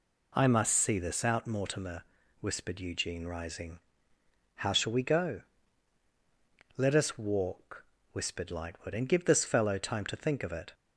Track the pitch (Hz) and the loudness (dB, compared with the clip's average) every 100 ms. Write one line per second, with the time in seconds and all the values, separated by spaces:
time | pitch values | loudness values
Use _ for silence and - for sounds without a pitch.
0 | _ _ _ - 131 113 104 - - 101 | _ _ _ 4 6 6 4 2 2 0
1 | 85 - 120 117 117 104 95 - 92 85 | -2 0 0 0 -2 -4 -4 -6 -8 -10
2 | - _ _ _ 104 - - 90 92 82 | -14 _ _ _ -6 -4 -6 -6 -6 -4
3 | 85 85 85 87 82 - 82 85 _ _ | -4 -4 -6 -6 -6 -8 -10 -12 _ _
4 | _ _ _ _ _ - 101 95 117 120 | _ _ _ _ _ -4 0 0 2 0
5 | 127 156 180 95 - _ _ _ _ _ | 2 2 2 -6 -10 _ _ _ _ _
6 | _ _ _ _ _ _ - - 135 151 | _ _ _ _ _ _ -16 0 4 4
7 | 143 - 104 101 92 - _ - _ _ | 2 -4 0 2 0 -4 _ -20 _ _
8 | _ 101 - - 85 85 82 - - 98 | _ -8 -6 -8 -8 -6 -8 -10 -8 -4
9 | 131 175 - 160 - 127 104 98 - 110 | 2 2 4 2 4 2 2 0 -2 -4
10 | 95 - 156 135 92 82 - - _ | -4 -4 -2 -2 -4 -8 -10 -20 _